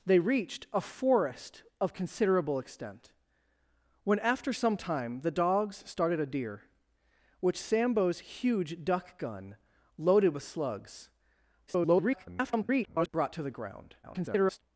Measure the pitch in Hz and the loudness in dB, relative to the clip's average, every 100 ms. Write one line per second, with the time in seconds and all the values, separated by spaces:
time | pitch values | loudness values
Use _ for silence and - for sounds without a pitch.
0 | - 185 175 269 175 - - 202 - - | 6 4 4 0 -2 -10 -4 -4 -4 -2
1 | 262 247 143 - - - - _ 190 - | 4 4 4 -4 -18 -20 -20 _ -4 -2
2 | 185 - 202 185 151 135 127 - 113 95 | -6 0 4 4 2 -4 -4 -12 -12 -12
3 | - _ _ _ _ _ _ _ _ _ | -20 _ _ _ _ _ _ _ _ _
4 | - 202 226 254 - 233 233 208 - 151 | -2 0 0 -2 -4 0 0 0 -2 -4
5 | 120 123 165 160 175 196 208 190 - - | -4 -4 -2 0 2 2 0 -8 -14 -2
6 | 170 165 139 139 113 101 _ _ _ _ | 0 0 -2 -4 -6 -8 _ _ _ _
7 | _ _ _ _ 180 - - 220 240 214 | _ _ _ _ -2 -2 0 2 2 2
8 | 185 170 - - 247 220 156 170 156 180 | 2 0 -10 -2 0 2 -2 -4 -2 -2
9 | - - 139 101 98 104 _ _ _ - | -2 -8 -8 -8 -12 -16 _ _ _ -2
10 | 160 202 190 143 - 170 139 104 107 - | 4 6 4 0 -10 -4 -4 -4 -10 -20
11 | - _ _ _ _ _ - 180 165 180 | -20 _ _ _ _ _ -4 0 4 4
12 | 190 269 - 175 262 233 208 269 208 - | 4 -2 -6 -6 -2 -2 0 0 0 -2
13 | 170 160 139 - 139 120 104 101 - - | -2 0 -2 -2 -8 -6 -10 -10 -18 -20
14 | - - 175 196 190 - _ | -12 -6 -2 2 2 0 _